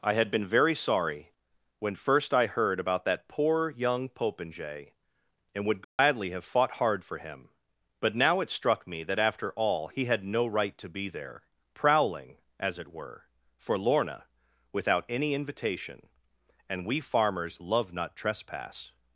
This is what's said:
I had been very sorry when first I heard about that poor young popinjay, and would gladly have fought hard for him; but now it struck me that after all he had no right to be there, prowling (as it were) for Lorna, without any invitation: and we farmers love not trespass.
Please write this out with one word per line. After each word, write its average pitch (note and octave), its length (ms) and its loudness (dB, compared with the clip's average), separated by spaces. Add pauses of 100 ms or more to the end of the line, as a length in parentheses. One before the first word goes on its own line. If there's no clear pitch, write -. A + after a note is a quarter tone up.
I G#2 100 4
had A2 180 2
been G#2 160 0
very C3 260 4
sorry E2+ 580 0 (460)
when G#2 160 -2
first C#3+ 400 2
I B2 140 6
heard G#2 320 2
about F#2 260 0
that F2+ 220 0
poor D#3+ 420 2
young B2 400 -2
popinjay, E2 840 -6 (600)
and G2+ 120 -4
would G#2 160 0
gladly B2 500 0
have F2+ 120 -6
fought - 340 2
hard G#2+ 260 2
for E2 160 -10
him; D2 300 -14 (500)
but G#2+ 160 0
now D3+ 240 4
it E3 100 -4
struck - 380 0
me E2+ 160 -8
that F#2+ 160 -2
after G#2+ 340 0
all F#2+ 360 -2
he C3+ 160 -4
had A2+ 180 0
no A2 240 0
right G#2 320 -2
to G2 100 -12
be G2 180 -6
there, C#2+ 360 -10 (320)
prowling A2 600 2 (220)
(as F#2 200 -4
it D2 120 -12
were) C#2+ 360 -12 (320)
for A2 180 0
Lorna, G2+ 480 0 (480)
without F#2+ 340 2
any C#3 280 -2
invitation: A#2+ 720 -6 (600)
and F2+ 200 -4
we C3+ 120 0
farmers G2+ 640 0
love F#2+ 320 0
not E2+ 220 -4
trespass. - 800 -6 (220)